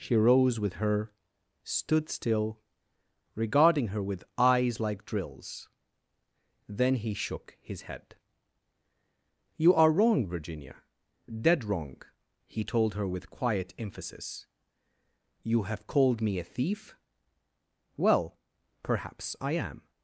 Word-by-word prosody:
She 120 - 0
rose 125 +2 +5
with 105 -3 -2
her, 105 0 -1 0.5
stood 155 0 0
still, 110 -1 -1 0.8
regarding 145 +3 +4
her 105 +1 -3
with 100 -2 -5
eyes 125 -1 +4
like 105 -2 -3
drills. 90 -10 -7 1.0
Then 125 +6 +2
he 110 -3 -3
shook 100 - -6
his - - -9
head. - - -12 1.4
"You 170 +3 +7
are 160 0 +7
wrong, 200 - +4
Virginia, 80 -5 -8 0.7
dead 165 -4 +4
wrong," 85 -10 -4 0.5
he 110 - -4
told 110 -3 +1
her 105 -1 -2
with 90 0 -5
quiet 105 -7 -2
emphasis. 105 -4 -8 1.0
"You 115 -1 +1
have 105 +1 -6
called 130 -5 +3
me 100 -4 0
a 85 - -4
thief? 180 - -4 1.0
Well, - - +2 0.4
perhaps - - -4
I - - -3
am. - - -4
110 Hz, 115 wpm, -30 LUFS, 100-125 Hz, 1.4 s, You